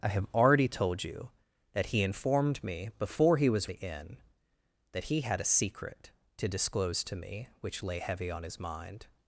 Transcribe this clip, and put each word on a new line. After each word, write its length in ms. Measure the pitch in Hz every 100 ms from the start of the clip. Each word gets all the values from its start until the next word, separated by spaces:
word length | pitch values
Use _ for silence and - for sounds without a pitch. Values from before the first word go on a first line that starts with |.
I 60 | 107
have 180 | 98 -
already 340 | 113 123 143 131
told 360 | - 92 90
you 280 | 80 - - _ _ _ _
that 140 | 104 -
he 140 | 113
informed 640 | 98 98 135 143 143 139
me 260 | - 82 104 -
before 400 | 104 - 156 156
he 120 | 139
was 220 | 107 -
the 100 | -
Inn, 420 | 92 76 82 107 - _ _ _ _ _ _
that 140 | 95 -
he 160 | 156
had 180 | 120 95
a 60 | -
secret 680 | - 101 - - - - _ _ -
to 100 | 107
disclose 560 | 95 - 107 90 87 -
to 100 | 95
me 320 | 92 101 123 _
which 240 | 95 -
lay 160 | 95 87
heavy 300 | - 92 90
on 140 | 82
his 160 | 82 -
mind. 480 | 87 80 87 104 - _